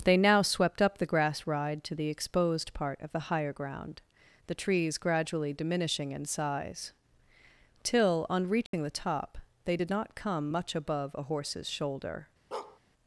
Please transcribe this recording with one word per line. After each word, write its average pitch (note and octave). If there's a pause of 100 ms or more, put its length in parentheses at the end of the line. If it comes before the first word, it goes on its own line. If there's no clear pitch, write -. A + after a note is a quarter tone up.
They F#3
now G3+
swept -
up G3+
the F3+
grass D3+
ride D3+
to D#3+
the D3+
exposed E3
part C#3
of D#3
the D#3+
higher D3+
ground, C#3 (460)
the F3
trees E3+
gradually D#3+
diminishing D#3
in C#3+
size, D3 (920)
till, F#3
on F#3
reaching G3
the D3+
top, - (260)
they F3
did F3
not G#3
come D#3
much F3
above C#3+
a C#3+
horse's C#3+
shoulder. - (760)